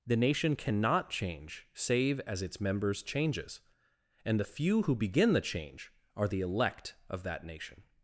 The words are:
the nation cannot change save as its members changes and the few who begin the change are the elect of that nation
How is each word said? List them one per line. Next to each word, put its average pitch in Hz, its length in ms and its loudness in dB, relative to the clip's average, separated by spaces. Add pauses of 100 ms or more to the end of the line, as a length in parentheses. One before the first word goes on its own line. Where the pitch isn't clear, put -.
the 120 120 4
nation 143 380 4
cannot 120 540 0
change 80 640 -6
save 131 480 0
as 98 200 -4
its 92 180 -6
members 101 440 0
changes - 580 -2 (640)
and 113 140 4
the 104 60 0
few 202 380 0
who 135 140 2
begin 113 380 4
the 113 60 4
change 76 520 -8 (240)
are 104 120 0
the 95 120 0
elect 95 560 -2 (140)
of 92 140 -6
that 85 200 -8
nation 80 400 -12 (200)